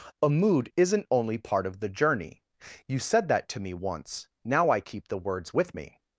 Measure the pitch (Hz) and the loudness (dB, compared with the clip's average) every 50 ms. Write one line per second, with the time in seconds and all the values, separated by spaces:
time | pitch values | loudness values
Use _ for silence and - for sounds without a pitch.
0 | - - _ _ - 147 147 156 196 220 185 139 123 - _ - 180 180 208 208 | -20 -20 _ _ 2 2 4 4 4 4 4 2 2 0 _ 2 2 4 2 -2
1 | - _ 127 123 113 110 110 113 - - 104 98 92 95 92 95 110 101 95 - | 0 _ 2 2 2 0 -4 -6 -2 0 0 0 0 -2 -6 -6 -8 -8 0 2
2 | 147 156 147 104 80 - - _ _ _ _ _ - - - - _ - 131 131 | 2 2 2 0 -4 -10 -14 _ _ _ _ _ -20 -20 -20 -18 _ -4 -4 -4
3 | - - - 233 202 151 120 101 - - - - 98 95 90 87 92 95 87 78 | 0 2 2 2 4 4 2 2 2 -4 -10 -8 -6 -6 -6 -4 -4 -4 -6 -6
4 | 71 - - - - _ _ _ _ 113 135 156 175 160 120 104 - - - 101 | -10 -12 -14 -14 -14 _ _ _ _ 0 2 2 4 4 2 2 0 -6 -12 -12
5 | - _ 107 95 90 98 92 92 - - - 139 180 175 - 85 71 - _ _ | -8 _ -8 -6 -4 -4 -4 -4 -6 -2 0 0 0 0 -4 -12 -12 -12 _ _
6 | _ _ _ | _ _ _